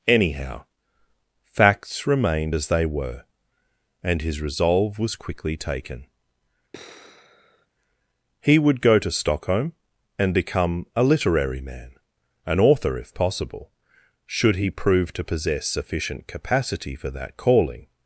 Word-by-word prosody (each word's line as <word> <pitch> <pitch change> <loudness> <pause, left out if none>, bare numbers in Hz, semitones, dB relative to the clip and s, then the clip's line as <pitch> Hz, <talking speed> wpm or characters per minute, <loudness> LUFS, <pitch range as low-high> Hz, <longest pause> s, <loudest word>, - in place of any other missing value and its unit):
Anyhow 70 - +2 0.8
facts 100 +6 +3
remained 80 - +1
as 75 -3 -1
they 85 0 +2
were 70 -6 -6 0.8
and 85 -3 0
his 80 -2 -4
resolve 85 +8 +1
was 110 -1 -3
quickly 80 0 -7
taken. 65 -3 -8 2.4
He 150 +2 +6
would 145 -5 +3
go 110 -3 +7
to - - -4
Stockholm 100 - -1 0.5
and 95 -2 +2
become 85 -1 0
a 120 - +4
literary 80 - +2
man, 60 -2 -14 0.5
an - - -1
author 65 - +4
if - - -13
possible, 90 +1 -4 0.5
should 110 -5 +2
he 100 0 0
prove 90 -1 +1
to 90 - -5
possess 80 -3 -3
sufficient - - -4
capacity 70 - -3
for - - -7
that 65 -1 -11
calling. - - +2
85 Hz, 120 wpm, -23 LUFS, 70-100 Hz, 2.4 s, go